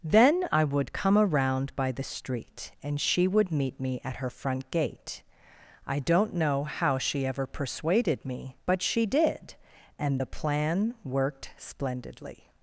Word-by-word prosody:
Then 255 - +7
I 155 - +5
would 140 -2 -1
come 195 +1 +3
around 135 -9 +2
by 135 -1 0
the 135 +2 -6
street 125 -3 -7
and 145 +1 -3
she 180 +4 +3
would 200 -1 +3
meet 140 -4 -1
me 130 -1 -3
at 130 -2 -6
her 130 -1 -3
front 130 +1 -5
gate. 160 -6 -3 0.6
I 140 +1 -2
don't 170 +9 +3
know 150 -5 +1
how 140 -2 0
she 135 +1 0
ever 130 +1 -2
persuaded 160 - -1
me, 130 0 -7
but 185 0 +2
she 230 +3 +2
did, 300 +8 +1 0.4
and 140 -2 0
the 130 - -1
plan 155 - -1
worked 135 0 -2
splendidly. 125 -3 -8
145 Hz, 155 wpm, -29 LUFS, 130-180 Hz, 0.6 s, Then